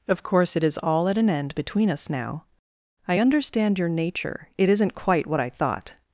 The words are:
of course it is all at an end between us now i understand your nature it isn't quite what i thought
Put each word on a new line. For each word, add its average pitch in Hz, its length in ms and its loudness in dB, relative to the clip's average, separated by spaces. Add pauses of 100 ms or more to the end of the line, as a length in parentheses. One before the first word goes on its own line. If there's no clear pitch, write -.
of 185 160 0
course 180 320 2
it 160 80 2
is 156 180 0
all 165 260 0
at 196 100 0
an 226 120 4
end 143 260 -2
between 202 340 0
us 147 200 -4
now 127 360 -6 (600)
i 180 120 0
understand 226 600 2
your 175 120 0
nature - 680 -4
it 190 140 2
isn't 202 240 2
quite 175 320 0
what 147 160 -2
i 123 80 -4
thought - 460 -4 (180)